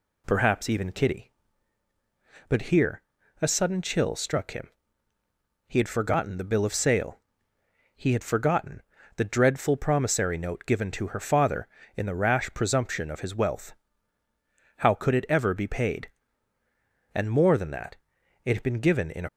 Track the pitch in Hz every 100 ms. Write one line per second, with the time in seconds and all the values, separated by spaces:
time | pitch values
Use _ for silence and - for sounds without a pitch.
0 | _ _ - 98 117 101 - 107 92 -
1 | 139 - - _ _ _ _ _ _ _
2 | _ _ _ - _ 120 - 175 127 -
3 | _ _ _ _ 156 - 180 185 - 180
4 | 120 - - 156 - - - _ _ _
5 | _ _ _ _ _ _ _ 127 113 120
6 | 107 123 101 92 95 110 104 - 143 110
7 | - - _ _ _ _ _ _ _ _
8 | 135 120 - 113 147 175 - - _ _
9 | - - 104 120 127 135 - 139 - 147
10 | 123 - 92 82 87 - - 110 98 -
11 | 98 98 - 147 139 - - _ - -
12 | 104 87 104 123 - - 110 135 120 -
13 | 78 78 92 107 101 62 - - _ _
14 | _ _ _ _ _ _ _ _ 120 101
15 | - 127 - 151 117 92 101 - 113 -
16 | - _ _ _ _ _ _ _ _ _
17 | _ - 107 120 180 135 82 65 - -
18 | _ _ _ _ - 107 131 120 147 151
19 | 82 - 85